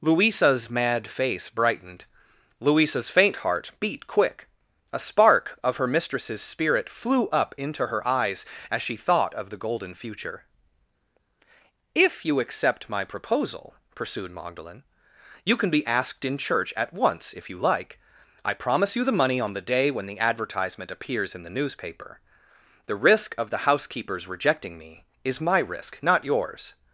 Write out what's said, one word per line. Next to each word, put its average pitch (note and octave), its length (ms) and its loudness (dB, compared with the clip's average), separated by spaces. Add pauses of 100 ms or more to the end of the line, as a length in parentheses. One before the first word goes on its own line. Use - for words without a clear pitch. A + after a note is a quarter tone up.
Louisa's D#3+ 640 4
mad A#2+ 400 0
face B2+ 440 -2
brightened; G2+ 540 0 (540)
Louisa's D3 480 4
faint G3 300 4
heart F2 320 -2 (100)
beat G3+ 280 -4
quick. - 400 2 (440)
A - 80 -4
spark - 640 4
of B2+ 140 2
her C3+ 80 2
mistress's B2 560 -2
spirit C#3+ 480 0
flew B3 380 0
up C#3+ 280 0
into C#3 320 -4
her G#2+ 180 -4
eyes A#2+ 400 0 (260)
as A#2 100 -2
she A2+ 160 -6
thought C#3+ 380 2
of G#2 160 -8
the G2+ 100 -10
golden A2+ 320 -4
future. F#2 520 -10 (1500)
"If - 320 2
you D3 140 2
accept - 500 0
my G2+ 160 -2
proposal," - 680 -4 (180)
pursued G2 380 -6
Magdalen, E2+ 520 -14 (600)
"you G#3+ 140 2
can G3 120 0
be D3+ 160 2
asked B2 380 -2
in C3+ 140 -2
church A2 400 -2
at A#2 160 -4
once, F3 400 -2
if - 160 -14
you F#2 80 -10
like. A2 420 -2 (420)
I G#2 120 -2
promise D3 420 0
you B3 80 -2
the A3+ 160 0
money C3 180 2
on G#2+ 140 -2
the G2 80 -6
day B2+ 300 0
when G#2+ 160 -6
the G2 120 -12
advertisement G2+ 720 -2
appears G2 440 -6
in F2+ 80 -10
the E2+ 140 -10
newspaper. - 680 -8 (640)
The G#2+ 100 -4
risk F3 400 4
of A2+ 140 -4
the G#2+ 160 -2
housekeeper's G#2 600 0
rejecting F#2 520 -2
me D#2+ 260 -20 (220)
is C3 160 -2
my F3 160 2
risk, F#2 440 -4
not E3+ 220 2
yours. - 520 -4 (180)